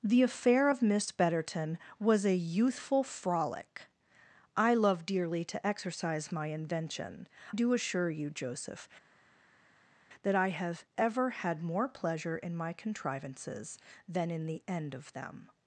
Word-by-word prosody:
The 240 Hz, +4 st, +7 dB
affair 250 Hz, +2 st, +5 dB
of 275 Hz, -3 st, +3 dB
Miss 205 Hz, -2 st, +4 dB
Betterton 165 Hz, -2 st, 0 dB, 0.2 s
was 215 Hz, -1 st, +5 dB
a 195 Hz, -2 st, +5 dB
youthful 230 Hz, +10 st, +2 dB
frolic. 175 Hz, -8 st, -3 dB, 0.7 s
I 230 Hz, +3 st, +6 dB
love 195 Hz, -7 st, +4 dB
dearly 170 Hz, -3 st, 0 dB
to 180 Hz, -, -7 dB
exercise 170 Hz, -6 st, -2 dB
my 155 Hz, -3 st, -3 dB
invention. 160 Hz, +6 st, -5 dB, 0.2 s
do 235 Hz, +3 st, +2 dB
assure 180 Hz, -7 st, +1 dB
you, 150 Hz, -2 st, -5 dB
Joseph, 135 Hz, -5 st, -7 dB, 1.3 s
that 195 Hz, 0 st, +2 dB
I 190 Hz, -1 st, +5 dB
have 175 Hz, -1 st, -4 dB
ever 230 Hz, +3 st, +2 dB
had 170 Hz, -8 st, -3 dB
more 190 Hz, +10 st, 0 dB
pleasure 165 Hz, -9 st, -3 dB
in 175 Hz, -2 st, -7 dB
my 165 Hz, 0 st, -4 dB
contrivances, 140 Hz, -9 st, -7 dB, 0.3 s
than 175 Hz, -2 st, -1 dB
in 160 Hz, -1 st, -4 dB
the 160 Hz, 0 st, -6 dB
end 160 Hz, -7 st, -5 dB
of 130 Hz, +2 st, -13 dB
them. -, -, -12 dB
175 Hz, 140 wpm, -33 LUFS, 165-215 Hz, 1.3 s, The